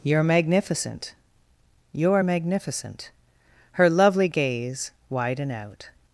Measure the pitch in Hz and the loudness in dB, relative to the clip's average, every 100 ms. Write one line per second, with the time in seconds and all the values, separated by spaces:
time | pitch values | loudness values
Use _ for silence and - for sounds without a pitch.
0 | 143 156 160 170 160 185 - 160 120 117 | 2 2 4 2 4 0 0 -6 -6 -10
1 | - - _ _ _ _ _ _ _ 143 | -14 -16 _ _ _ _ _ _ _ -2
2 | 170 196 180 175 165 190 - - 110 - | 2 2 2 0 -2 -4 -4 -10 -12 -16
3 | - _ _ _ _ _ _ - 180 165 | -20 _ _ _ _ _ _ 2 4 6
4 | 202 190 185 156 135 120 120 131 - _ | 4 4 0 0 -2 -2 -6 -8 -12 _
5 | _ 131 120 127 139 117 104 - - _ | _ -4 -4 -4 -6 -6 -12 -16 -20 _
6 | _ | _